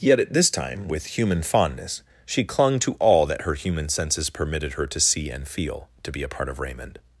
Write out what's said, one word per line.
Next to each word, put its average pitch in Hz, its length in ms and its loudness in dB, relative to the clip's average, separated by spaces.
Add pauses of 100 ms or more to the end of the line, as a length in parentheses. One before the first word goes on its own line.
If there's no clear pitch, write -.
Yet 131 180 6
at - 140 -2
this 170 160 4
time, 69 380 -4
with - 300 -4
human 92 260 2
fondness, 80 580 0 (240)
she - 180 -2
clung 135 360 2
to 120 140 0
all 85 340 6
that - 160 -4
her 82 100 -2
human 80 340 -2
senses 78 440 -2
permitted 76 420 -4
her 73 140 -4
to 73 120 -8
see 76 300 2
and 69 180 -8
feel - 420 -6 (120)
to - 100 -8
be 69 120 -8
a 67 60 -8
part 67 200 -6
of 64 80 -10
Raymond. 64 440 -10 (200)